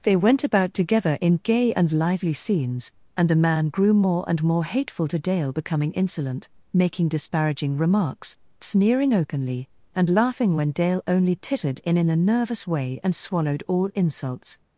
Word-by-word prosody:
They 205 -3 +4
went 225 +10 +4
about 200 -9 +1
together 180 -4 +1
in 175 0 +3
gay 230 +1 +2
and 170 -3 +1
lively 165 +2 0
scenes, 135 - -1 0.2
and 175 -2 +2
the 165 - +3
man 160 -1 +2
grew 195 +7 +2
more 190 -4 +2
and 165 -2 -1
more 165 +1 +1
hateful 195 - -3
to 170 - -2
Dale 160 -3 -2
becoming 155 +1 -3
insolent, 155 -9 -2 0.2
making 180 -2 +1
disparaging 155 -2 0
remarks, 170 -1 0 0.2
sneering 240 +6 +3
openly; 135 - -2 0.3
and 180 -1 +2
laughing 220 +1 +2
when 150 -1 -1
Dale 175 +4 0
only 180 0 +2
tittered 160 - -4
in 170 0 +1
in 170 -1 +2
a 160 - +1
nervous 225 +5 +1
way 130 -6 -3
and 185 -2 +2
swallowed 155 -5 +1
all 185 +1 0
insults. 145 -9 -2
175 Hz, 165 wpm, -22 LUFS, 155-195 Hz, 0.3 s, They